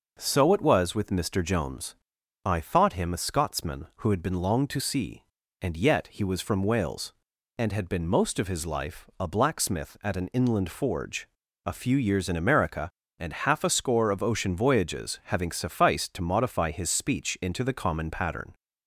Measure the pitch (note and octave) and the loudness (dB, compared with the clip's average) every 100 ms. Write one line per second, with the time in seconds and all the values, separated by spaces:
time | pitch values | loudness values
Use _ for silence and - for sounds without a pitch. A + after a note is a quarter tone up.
0 | _ - - C#3+ D3 G3+ D3+ G#2 F2 A2 | _ -8 -2 4 6 6 6 4 4 -2
1 | - F#2 E2 G2 E2+ F2+ C#2 B1+ - - | 0 -2 0 -2 0 0 -2 -8 -12 -14
2 | _ _ _ _ G2+ E2+ - E3+ G3 F#2 | _ _ _ _ -2 -2 2 4 4 2
3 | E2+ F2 - C#3 D3 - E2 C#2 D#2 _ | -4 -4 -2 0 0 -2 -6 -8 -12 _
4 | A2 F#2+ F2+ F2+ F2+ A#2 C#3 C#3 - C#3+ | 0 0 0 -2 2 0 0 -2 -2 -2
5 | D#2 - _ _ _ _ F#2 D#2+ A#2+ B2+ | -4 -10 _ _ _ _ -6 0 2 2
6 | - - G2 F#2 - G2+ F#2+ A#2 D#2 - | -2 -4 -2 -2 0 0 2 0 0 -6
7 | - _ _ _ _ - A2 G2+ F2 F#2 | -12 _ _ _ _ -4 -2 -2 -4 -2
8 | E2 B2+ G#3+ - G2+ F2 E2+ D2 C#2+ - | 2 2 2 -2 -4 -4 -4 -4 -6 -10
9 | - _ F2+ G#2 C#3+ - - E2+ C#2 - | -20 _ -2 2 0 0 -2 -2 -4 -6
10 | G#2 F#2 F2+ B2 B2 A2 F2+ - C3+ D#2+ | -4 -4 -2 2 2 2 0 -2 -2 -2
11 | G#1+ - - _ _ _ - - B2 C#3 | -4 -10 -12 _ _ _ -10 -4 0 2
12 | G#2+ G2 F#2 E2+ F#2+ C#3+ F2 - D#2 _ | 4 2 2 0 4 4 2 -2 -8 _
13 | _ _ E2+ - - D3+ F3+ - - A#2 | _ _ -8 -2 0 0 0 0 2 2
14 | A2 G2 G#2+ A2 G2+ F2 B2 B2 E2+ C2+ | 4 2 0 0 0 2 4 4 2 -4
15 | A1 - - F#2 F2 - E2+ - E3+ E2 | -8 -10 -4 -2 -2 -4 -8 2 4 4
16 | - - E2+ G2+ A#2+ - E2 D#2+ E2+ - | -4 -4 0 2 2 0 -2 -2 -2 -2
17 | - A2+ - - F#2 F2 B2+ - F#2 D#2+ | -2 -2 -4 -4 -4 -2 -2 0 -2 0
18 | D#2+ - F2 D2+ - - _ _ | -4 -2 -4 -4 -10 -16 _ _